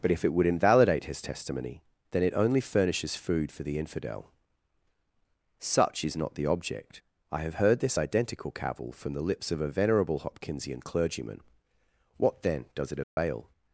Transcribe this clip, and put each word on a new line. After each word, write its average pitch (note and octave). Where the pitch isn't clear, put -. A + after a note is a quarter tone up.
But F2+
if E2+
it D2+
would E2+
invalidate F#2
his C#2+
testimony, B1+
then F2+
it F2+
only A#2+
furnishes F2+
food D#2+
for -
the D2
infidel. B1
Such -
is D#2
not D#2
the D2
object; -
I D#2
have D#2+
heard A2
this C3
identical D#2+
cavil B1
from -
the C#2+
lips F2+
of D#2
a D2+
venerable F#2
Hopkinsian C2+
clergyman. A#1+
What -
then D2+
does C#2+
it C#2
avail C#2+